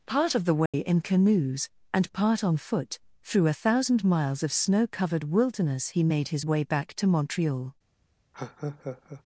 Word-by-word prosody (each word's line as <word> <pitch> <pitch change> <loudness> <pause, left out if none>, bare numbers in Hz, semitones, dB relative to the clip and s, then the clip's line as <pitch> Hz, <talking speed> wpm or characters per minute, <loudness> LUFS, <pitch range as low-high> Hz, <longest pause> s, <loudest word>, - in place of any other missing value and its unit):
Part 295 +1 +1
of 200 - 0
the 170 - +3
way 155 -2 0
in 175 +2 +1
canoes, 185 -7 +2 0.2
and 185 -1 +1
part 215 +3 +1
on 170 -5 +2
foot, - - -5 0.2
through 190 -7 +2
a 155 - +2
thousand 240 - +2
miles 155 -7 +1
of 155 - -1
snow 205 +9 +3
covered 170 -7 -3
wilderness, 180 - 0
he 170 -2 0
made 150 -3 +1
his 150 -2 -4
way 155 -1 0
back 145 0 -3
to 200 - 0
Montreal. 145 -5 -1
170 Hz, 160 wpm, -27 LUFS, 150-200 Hz, 0.2 s, the